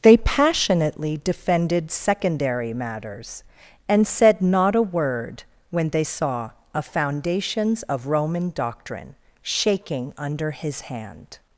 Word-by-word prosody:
They 225 0 +12
passionately 170 - +1
defended 170 -2 0
secondary 145 - 0
matters, 110 -4 -9 0.4
and 205 +2 +4
said 215 -2 +6
not 190 +2 +3
a 230 - +5
word 150 - -3 0.3
when 170 -3 -1
they 155 0 0
saw 130 -7 -2 0.2
a 155 - -2
foundations 175 +10 -2
of 135 -2 -5
Roman 160 +4 -1
doctrine 120 -2 -7 0.3
shaking 165 -11 -1
under 150 +1 -4
his 145 -1 -6
hand. 110 -5 -13
155 Hz, 115 wpm, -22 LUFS, 140-190 Hz, 0.4 s, They